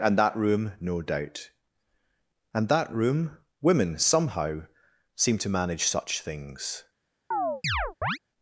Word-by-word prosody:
"And 105 -2 +4
that 105 0 +5
room 105 0 +1
no 85 0 -3
doubt." 75 -2 -5 1.0
"And 110 -1 0
that 155 +2 +3
room. 135 +8 0 0.2
Women, 140 - +3
somehow, 80 - +3 0.5
seem 115 -3 +4
to 100 - -2
manage 90 -4 0
such - - 0
things." 70 -4 -7
105 Hz, 105 wpm, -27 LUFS, 80-115 Hz, 1.0 s, that